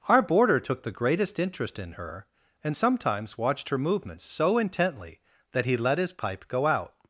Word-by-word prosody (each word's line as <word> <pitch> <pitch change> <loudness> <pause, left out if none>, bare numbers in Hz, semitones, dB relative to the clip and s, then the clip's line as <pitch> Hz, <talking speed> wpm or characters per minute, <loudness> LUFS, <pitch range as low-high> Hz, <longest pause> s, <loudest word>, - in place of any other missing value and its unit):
Our 250 +4 +9
boarder 225 +5 +5
took 130 -1 -5
the - - -5
greatest 175 - 0
interest 170 - -3
in 90 -4 -10
her, - - -11 0.4
and 150 -1 -1
sometimes 150 - 0
watched 130 +4 -1
her 140 - 0
movements 130 - -3
so 180 +9 +2
intently 175 - -1 0.3
that 125 -1 +1
he 125 0 +2
let 125 +5 +1
his 185 -1 -1
pipe 95 - -7
go 130 +4 0
out. 155 - 0
145 Hz, 185 wpm, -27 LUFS, 120-185 Hz, 0.4 s, Our